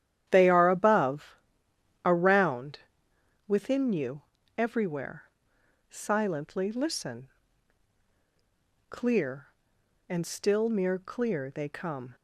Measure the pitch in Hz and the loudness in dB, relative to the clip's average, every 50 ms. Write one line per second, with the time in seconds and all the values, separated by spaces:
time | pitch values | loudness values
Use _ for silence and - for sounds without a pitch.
0 | _ _ _ _ _ _ - 190 185 180 180 175 175 180 190 180 - 214 220 190 | _ _ _ _ _ _ 6 6 8 8 8 6 6 6 4 4 4 4 4 4
1 | 143 131 139 151 - - - _ _ _ _ _ _ _ _ _ _ _ _ _ | 2 0 -2 -6 -12 -20 -20 _ _ _ _ _ _ _ _ _ _ _ _ _
2 | - 180 180 170 175 190 196 202 190 160 131 120 127 147 139 - _ _ _ _ | 0 0 2 4 4 4 4 4 4 2 0 -4 -10 -14 -16 -18 _ _ _ _
3 | _ _ _ _ _ _ _ _ _ - 202 202 - - 262 277 269 247 202 156 | _ _ _ _ _ _ _ _ _ -2 -2 -2 0 -2 -2 0 0 0 -2 -2
4 | 135 120 139 147 _ _ _ _ _ _ _ - 226 226 - 233 214 175 147 139 | -2 -4 -6 -10 _ _ _ _ _ _ _ -4 -4 -2 -2 -2 -2 -2 -4 -6
5 | 131 - - 151 - _ _ _ _ _ _ _ _ _ _ _ _ _ - - | -8 -10 -12 -14 -20 _ _ _ _ _ _ _ _ _ _ _ _ _ -20 -14
6 | - - 208 214 214 196 170 143 151 - - 190 185 202 220 247 277 330 - - | -4 -2 0 0 0 -2 -2 -4 -6 -6 -6 -4 -4 -4 -4 -4 -4 -4 -4 -6
7 | - 147 117 117 135 _ _ _ _ _ _ _ _ _ _ _ _ _ _ _ | -8 -10 -10 -12 -16 _ _ _ _ _ _ _ _ _ _ _ _ _ _ _
8 | _ _ _ _ _ _ _ _ _ _ _ _ _ _ _ _ _ _ - - | _ _ _ _ _ _ _ _ _ _ _ _ _ _ _ _ _ _ -12 -4
9 | - 240 240 208 151 131 131 139 - _ _ _ _ _ _ _ _ _ _ _ | -2 0 0 0 0 -2 -6 -12 -16 _ _ _ _ _ _ _ _ _ _ _
10 | _ _ 185 170 170 - - - - 208 202 214 220 233 226 196 185 185 185 180 | _ _ -6 -6 -6 -6 -10 -4 0 0 0 2 0 -2 -2 -2 0 -2 -2 -4
11 | 190 - - - 240 233 185 143 131 135 - 151 147 143 - - - 175 147 135 | _ -12 -6 -4 -4 -2 -2 -4 -6 -8 -8 -10 -10 -10 -10 -10 -8 -8 -8 -8
12 | 123 123 123 _ | -10 -14 -16 _